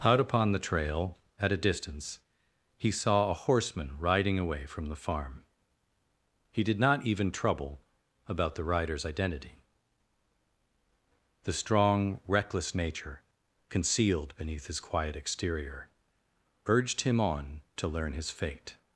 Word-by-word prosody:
Out 115 +3 +8
upon 120 -6 +4
the 100 - +3
trail, 85 +1 -2 0.2
at 100 -1 +1
a 100 - 0
distance, 75 -6 -2 0.5
he 115 - +1
saw 100 -1 +3
a - - +1
horseman 115 - 0
riding 95 +3 +3
away 80 -5 -3
from 75 +1 -8
the 75 - -7
farm; 70 -3 -6 1.1
he 110 - +1
did 110 -1 +1
not 140 +2 +5
even 105 -4 +1
trouble 75 -9 -2 0.4
about 85 -2 -1
the 85 - -5
rider's 85 -3 -1
identity. 80 -2 -4 1.8
The - - -2
strong, 100 -2 +3
reckless 100 -2 +1
nature, 80 -4 -4 0.5
concealed 90 - +2
beneath 80 -3 -7
his - - -4
quiet 75 -1 -3
exterior, 75 -2 -4 0.7
urged 125 +3 +3
him 120 -3 +3
on 75 -6 -2
to - - -2
learn 80 -2 -3
his 80 +1 -4
fate. - - -7
90 Hz, 130 wpm, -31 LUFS, 75-105 Hz, 1.8 s, Out